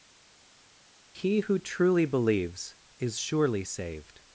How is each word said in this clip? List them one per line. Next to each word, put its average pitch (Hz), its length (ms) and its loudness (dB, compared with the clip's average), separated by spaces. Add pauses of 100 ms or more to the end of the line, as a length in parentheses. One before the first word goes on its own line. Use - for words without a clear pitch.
(1160)
He 202 220 0
who 196 220 0
truly 180 460 2
believes 110 680 0 (240)
is 117 220 -4
surely 131 460 0
saved. 82 580 -10 (140)